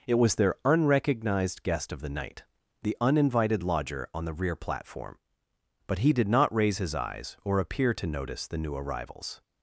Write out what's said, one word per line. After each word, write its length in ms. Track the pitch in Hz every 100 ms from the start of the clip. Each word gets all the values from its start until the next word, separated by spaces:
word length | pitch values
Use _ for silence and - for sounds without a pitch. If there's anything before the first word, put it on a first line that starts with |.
| -
It 80 |
was 200 | 120 117
their 200 | - 98 -
unrecognized 960 | 135 160 151 139 147 117 110 98 92 -
guest 280 | - 80 -
of 100 | 73
the 80 | 71
night 340 | 71 67 - - _ _ _
the 140 | 104 -
uninvited 600 | 120 151 143 117 110 107
lodger 460 | 87 82 71 69 64
on 100 | 82
the 100 | 82
rear 220 | 78 92
platform 640 | 82 - 69 - - 52 50 _ _ _ _ _ _ -
but 120 | 92
he 140 | 131
did 160 | 123 101
not 240 | 120 147
raise 220 | 110 107 98
his 180 | 87
eyes 400 | 73 57 50 - -
or 160 | 98 98
appear 340 | 92 - 127
to 120 | 113 85
notice 400 | 73 67 64 -
the 100 | 80
new 180 | 78
arrivals. 680 | 69 69 64 60 - - - _ _